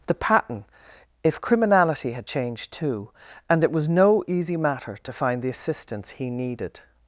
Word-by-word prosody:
The - - +1
pattern - - +1 0.6
if 160 -1 +2
criminality 185 - +3
had 120 -1 -11
changed, 120 -5 -3
too, 120 -10 -4 0.4
and 165 -1 +4
it 165 - +3
was 160 -1 0
no 195 +5 +5
easy 175 -1 -1
matter 140 -9 -3
to 130 +5 -12
find 125 -2 -2
the 130 - -3
assistance 115 -6 -1
he 130 -2 -8
needed. 125 -1 -7
140 Hz, 160 wpm, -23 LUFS, 125-165 Hz, 0.6 s, no